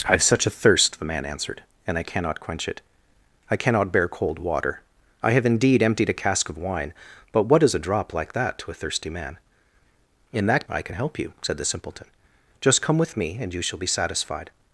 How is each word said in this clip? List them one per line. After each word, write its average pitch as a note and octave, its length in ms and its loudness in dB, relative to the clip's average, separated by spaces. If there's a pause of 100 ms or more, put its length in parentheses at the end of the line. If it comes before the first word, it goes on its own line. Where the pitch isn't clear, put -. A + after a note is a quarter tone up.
"I G2+ 100 4
have F#2 100 4
such - 240 4
a G2+ 80 -2
thirst," - 420 4
the - 80 -8
man D#2 200 -6
answered, - 360 -8 (240)
"and F2 100 -2
I E2 60 -2
cannot E2 380 -4
quench - 280 -8
it. - 140 -8 (680)
I G#2 60 2
cannot G2+ 340 2
bear F2 160 4
cold D#2+ 320 -4
water. D2 420 -2 (400)
I A2+ 120 2
have B2 120 4
indeed A#2 380 4
emptied A2 260 2
a - 140 -4
cask - 260 0
of D#2+ 80 -10
wine, D#2+ 380 -6 (360)
but G#2+ 140 4
what C#3+ 160 6
is B2+ 140 4
a E2+ 40 0
drop F#2 320 -2
like E2 220 -4
that - 260 -4
to - 120 -12
a E2 80 -12
thirsty - 320 -6
man?" E2 260 -10 (960)
"In G2+ 160 0
that B2 200 2
I D#2+ 140 -4
can - 140 -10
help - 240 -6
you," - 240 -6
said - 160 -4
the D2 80 -6
Simpleton. - 400 -8 (560)
"Just C3+ 180 4
come D#3+ 160 2
with D#3+ 220 0
me F2 200 -4
and F2+ 140 -6
you F2+ 80 -6
shall - 180 -6
be F2+ 80 -6
satisfied." E2 640 -4 (240)